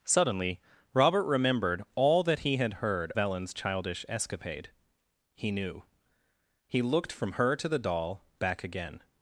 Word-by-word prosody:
Suddenly 95 - +3 0.3
Robert 165 +10 +6
remembered 130 - +2
all 150 +7 +6
that 165 -4 +2
he 140 -2 +1
had 115 -6 0
heard 95 -4 -2
Ellen's 95 -3 -1
childish 95 -3 -4
escapade. - - -5 0.7
He 110 - -3
knew. 100 -3 -5 0.8
He 125 - +1
looked 155 +8 0
from 95 - -4
her 125 +7 +3
to 165 +3 -4
the 155 -2 +1
doll, 90 -3 -3 0.2
back - - -1
again. - - -8
110 Hz, 145 wpm, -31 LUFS, 95-140 Hz, 0.8 s, Robert